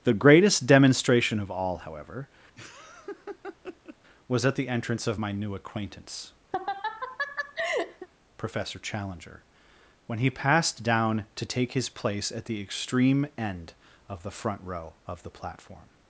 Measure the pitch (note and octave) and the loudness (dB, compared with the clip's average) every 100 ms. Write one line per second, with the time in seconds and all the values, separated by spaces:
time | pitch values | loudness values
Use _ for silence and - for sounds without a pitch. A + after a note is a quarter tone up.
0 | - G#2 C#3 D#3 G3+ - B2 C#3 C3+ B2+ | 2 6 10 10 8 2 8 10 10 6
1 | - A#2+ - G#2+ F#2+ F#2 F#2 E2+ E2 D#2 | 4 4 4 -2 -4 -4 -4 -4 -8 -14
2 | D2 G#2 C#3+ _ - - - - - - | -12 -14 -14 _ -20 -20 -20 -20 -20 -18
3 | - - - F#4+ G4 - F#4 - - - | -16 -16 -16 -14 -16 -14 -18 -18 -20 -20
4 | _ _ - B2 B2+ C3+ C3 A#2+ A#2 A#2 | _ _ -2 0 0 0 -4 -4 -4 -4
5 | - G#2+ G#2+ G2+ G#2 G2 - A2 G2 - | -4 -4 -4 -4 -6 -8 -10 -10 -10 -12
6 | - - - _ _ F#4 F#4+ G4 A4 A4 | -16 -16 -18 _ _ -8 -8 -8 -10 -10
7 | B4+ B4+ C#5+ C#5 C#5+ - E5 D5 - - | -14 -8 -8 -8 -10 -6 -4 -4 -4 -10
8 | F4+ _ _ - A2+ A2+ G2 F#2+ - G#2+ | -20 _ _ -10 -8 -6 -8 -10 -8 -8
9 | G2 E2+ - D#2+ _ _ _ _ _ _ | -8 -12 -16 -20 _ _ _ _ _ _
10 | - A2+ C3 - C3+ D#3+ D#3+ - A2+ A#2 | -10 -2 -2 0 4 4 2 -4 0 2
11 | A2+ A2 G#2 - A2 B2+ B2 C3 A#2 - | 2 -2 -6 -10 -6 -2 -2 -2 -6 -4
12 | A#2 G2+ - A2 - G#2+ G2 - - B2+ | -4 -4 -6 -8 -6 -8 -6 -10 -2 2
13 | B2+ C#3 C#3+ - G#2+ F2+ E2 - - _ | 4 4 0 -4 -6 -6 -12 -18 -20 _
14 | - F#2+ G2 - A2+ G2 F#2 F2 D#2+ _ | -16 -12 -12 -6 -6 -6 -8 -10 -10 _
15 | - F2 E2+ - F#2 D#2+ - E2+ - _ | -12 -12 -12 -12 -14 -14 -20 -20 -20 _